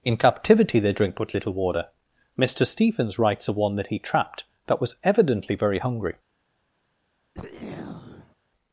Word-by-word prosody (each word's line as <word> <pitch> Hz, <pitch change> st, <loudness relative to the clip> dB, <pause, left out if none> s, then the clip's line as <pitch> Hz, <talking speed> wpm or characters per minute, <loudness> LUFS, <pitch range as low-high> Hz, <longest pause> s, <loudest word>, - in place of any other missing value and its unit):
In 120 Hz, -3 st, 0 dB
captivity 220 Hz, -, +4 dB
they 100 Hz, -2 st, 0 dB
drink 100 Hz, -2 st, -1 dB
but 110 Hz, -, -6 dB
little 100 Hz, +1 st, -4 dB
water. 90 Hz, -3 st, -3 dB, 0.5 s
Mister 130 Hz, +1 st, +3 dB
Stephens 130 Hz, -, +1 dB
writes 105 Hz, -3 st, +2 dB
of 105 Hz, -, -3 dB
one 105 Hz, -1 st, -1 dB
that 100 Hz, -1 st, -5 dB
he -, -, -5 dB
trapped -, -, -3 dB, 0.2 s
that -, -, 0 dB
was -, -, -1 dB
evidently -, -, +1 dB
very 100 Hz, -3 st, -1 dB
hungry. 120 Hz, -5 st, -5 dB
105 Hz, 140 wpm, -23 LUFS, 100-125 Hz, 0.5 s, captivity